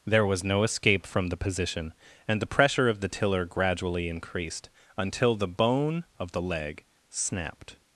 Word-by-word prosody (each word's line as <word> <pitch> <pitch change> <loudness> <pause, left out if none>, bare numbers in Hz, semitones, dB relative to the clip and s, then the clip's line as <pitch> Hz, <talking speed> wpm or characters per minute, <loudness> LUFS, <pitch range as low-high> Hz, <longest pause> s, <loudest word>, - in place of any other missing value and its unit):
There 110 0 +5
was 95 -2 0
no 100 +1 +2
escape 110 -2 +4
from 95 -3 -1
the 90 0 -4
position, 90 -3 -3 0.3
and 110 -1 +1
the 115 - -2
pressure 140 -3 +5
of 105 -3 -1
the 95 - -2
tiller 95 -4 0
gradually 90 -1 -1
increased 85 0 -7 0.3
until 115 +5 +2
the 100 -2 -2
bone 135 - +1
of 90 -1 -8
the 90 - -3
leg 80 -4 -5 0.2
snapped. - - -4
95 Hz, 165 wpm, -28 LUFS, 90-110 Hz, 0.3 s, There